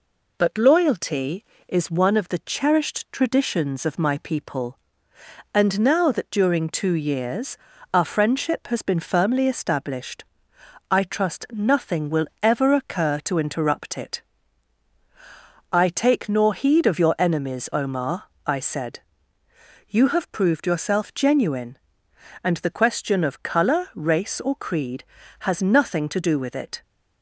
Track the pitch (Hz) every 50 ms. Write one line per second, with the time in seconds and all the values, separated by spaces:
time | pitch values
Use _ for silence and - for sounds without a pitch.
0 | _ _ _ _ _ _ _ _ - - _ 214 226 262 302 349 349 320 233 -
1 | - - 160 139 135 131 165 208 _ _ _ _ _ - - 180 170 - 170 170
2 | 185 190 208 220 185 - - 170 _ - - - - 294 311 311 294 - - -
3 | - _ - - 262 240 - 269 269 - - 180 147 143 135 131 - 160 - -
4 | 165 147 143 143 _ - 165 147 _ - - 131 123 120 - _ _ _ _ _
5 | _ _ _ - - - - - - _ - 208 208 208 190 196 214 262 311 349
6 | 359 311 226 214 - _ - 208 190 180 175 165 160 160 - - - 190 175 160
7 | 147 147 143 131 123 120 135 196 269 - - _ _ _ - - - _ - 180
8 | 165 - - 214 208 220 262 269 - - - - _ - 240 226 - - 185 170
9 | - - - 175 180 220 254 254 262 262 254 - - - 160 139 - 143 135 127
10 | 123 - - - - _ _ _ _ _ _ _ - - - - _ _ 185 190
11 | 196 185 - - 202 165 - - - - 240 208 208 226 285 277 - - 180 156
12 | 151 147 160 156 156 - _ _ - 220 240 - 262 269 285 277 - - - 185
13 | 165 151 143 147 _ - 185 165 147 151 - 165 156 151 147 - - - - 139
14 | 120 - - - _ _ _ _ _ _ _ _ _ _ _ _ _ _ _ _
15 | _ _ _ _ - - - - - - _ _ _ _ - 175 180 185 175 -
16 | - 254 262 - - - 208 214 214 214 208 - - 277 294 330 311 226 160 -
17 | 170 160 - - 180 175 165 147 139 135 131 127 - - - 151 139 135 131 127
18 | 127 131 165 196 - _ _ _ _ - 139 135 135 - - 147 127 120 - -
19 | _ _ _ _ _ _ _ _ _ _ _ _ - - - - _ _ - 214
20 | 262 254 - 339 320 _ - - 196 175 160 - - 180 175 170 - - 202 208
21 | 208 - _ - 269 277 302 294 233 165 135 127 123 120 127 _ _ _ _ _
22 | _ _ _ _ - - - - - 180 175 - - - _ - 220 240 - -
23 | - - 202 185 170 139 - _ _ - - 170 170 220 294 349 359 - _ 190
24 | 151 160 160 165 208 - - - - 262 269 _ - - 180 160 139 123 123 131
25 | - _ _ - - - - _ - 196 180 - 190 185 220 285 277 - - 160
26 | 151 147 - 185 160 170 156 139 131 123 - 135 - _ - - _ _ _ _
27 | _ _ _ _